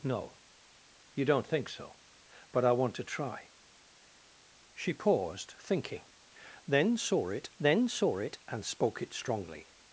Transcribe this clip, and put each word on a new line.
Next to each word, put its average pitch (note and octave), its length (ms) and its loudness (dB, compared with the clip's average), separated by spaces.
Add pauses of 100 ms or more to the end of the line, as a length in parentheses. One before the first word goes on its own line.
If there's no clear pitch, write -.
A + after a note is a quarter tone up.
No, G#2+ 340 -4 (760)
you C3+ 120 0
don't C3+ 200 4
think D3 240 -2
so; - 300 -14 (520)
but B2+ 140 4
I B2 60 8
want B2 240 2
to - 80 -6
try." - 460 -8 (1200)
She - 200 -4
paused, F#2+ 680 0
thinking; - 440 -4 (640)
then E3 300 4
saw B2+ 320 0
it A2 200 -6 (100)
then F3 280 4
saw C3+ 300 0
it - 280 -4
and G#2+ 180 -6
spoke - 380 -2
it - 100 -10
strongly. E2+ 560 -6 (240)